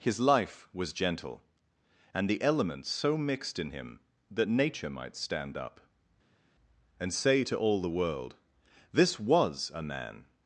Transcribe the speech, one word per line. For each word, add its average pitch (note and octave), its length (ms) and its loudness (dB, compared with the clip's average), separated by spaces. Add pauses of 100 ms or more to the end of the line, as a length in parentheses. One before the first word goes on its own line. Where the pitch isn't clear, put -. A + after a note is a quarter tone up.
His G#2 180 2
life B2 540 4
was F2+ 200 -4
gentle, D#2+ 500 -2 (680)
and G2 160 0
the G2+ 140 2
elements G#2+ 480 0
So D#3 300 0
mixed C#3 400 -4
in D#2 100 -4
him B1+ 320 -10 (320)
that G2 160 2
Nature A#2+ 460 0
might B1+ 260 -10
stand C#2 400 -6
up, C2 240 -8 (1160)
And F2+ 140 -6
say C3+ 320 2
to - 140 -2
all G#2 240 2
the E2+ 140 -2
world, D2+ 400 -2 (580)
This F3 260 4
was G#2+ 540 2
a D#2+ 80 -6
man!" B1 420 -8 (220)